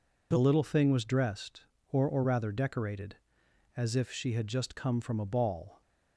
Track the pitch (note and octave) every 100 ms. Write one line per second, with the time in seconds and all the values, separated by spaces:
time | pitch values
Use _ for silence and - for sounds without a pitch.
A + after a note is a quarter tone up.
0 | _ _ _ C#3+ C3 D#3 - D#3 C#3+ C3
1 | A2 C3 A#2+ G2+ - - _ _ _ C#3
2 | C#3+ C#3 C3 B2 A2 G#2 C3+ - G#2+ G#2
3 | G2 - _ _ _ _ _ - A#2+ B2
4 | A#2+ - C3 A2+ G#2+ B2+ A#2+ - C3+ A#2+
5 | A2+ A2 G2+ B2 A#2 E2+ F2 - _ _
6 | _